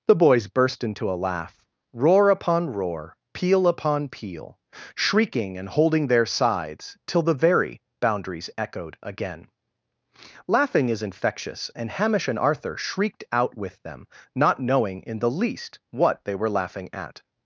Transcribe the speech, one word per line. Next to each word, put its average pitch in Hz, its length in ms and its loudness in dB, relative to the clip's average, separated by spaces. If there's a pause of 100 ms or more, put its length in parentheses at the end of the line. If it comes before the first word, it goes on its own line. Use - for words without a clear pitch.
The 208 80 8
boys 135 320 6
burst 127 360 0
into 107 240 -4
a 92 140 -2
laugh; 90 460 -6 (260)
roar 185 380 6
upon 175 400 0
roar, 87 460 -6 (160)
peal 185 340 2
upon 147 420 0
peal; 82 480 -12 (380)
shrieking 110 640 0
and 95 100 -8
holding 156 380 2
their 120 180 6
sides, 87 800 -2
till 170 160 0
the 156 140 2
very 135 460 2 (180)
Boundaries 95 580 -2
echoed 90 460 -8
again. 92 440 -8 (1000)
Laughing 190 420 2
is 110 140 -2
infectious, - 720 -6
and 117 160 -8
Hamish 214 360 0
and 120 120 -2
Arthur 131 380 -2
shrieked - 540 -4
out 120 240 0
with 98 280 -10
them, 71 240 -14 (260)
not 147 260 2
knowing 120 440 0
in 113 160 -8
the 117 100 2
least 165 480 -6 (140)
what 139 320 0
they 101 100 -4
were 104 160 -2
laughing 95 420 -4
at. 92 300 -12 (240)